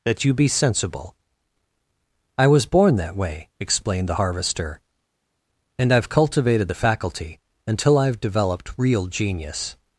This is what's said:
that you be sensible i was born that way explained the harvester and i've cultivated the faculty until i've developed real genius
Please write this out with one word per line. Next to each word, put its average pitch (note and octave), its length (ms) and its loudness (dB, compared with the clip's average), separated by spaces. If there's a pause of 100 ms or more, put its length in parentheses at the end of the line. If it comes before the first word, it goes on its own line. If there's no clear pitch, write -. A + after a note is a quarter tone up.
that A#2 220 -2
you C#3 80 4
be C#3 140 2
sensible G2+ 680 -2 (1200)
i C3 120 4
was C#3+ 180 4
born F#3 300 4
that F2+ 200 -4
way E2 340 -6 (100)
explained F#2 500 -4
the E2+ 60 -2
harvester F2+ 680 -4 (1000)
and B2+ 160 2
i've A#2+ 140 2
cultivated A#2+ 600 2
the F2 80 -6
faculty F#2 680 -4 (280)
until C#3+ 300 2
i've C3+ 240 0
developed G2 560 -2
real A#2+ 300 0
genius F2+ 680 -6 (220)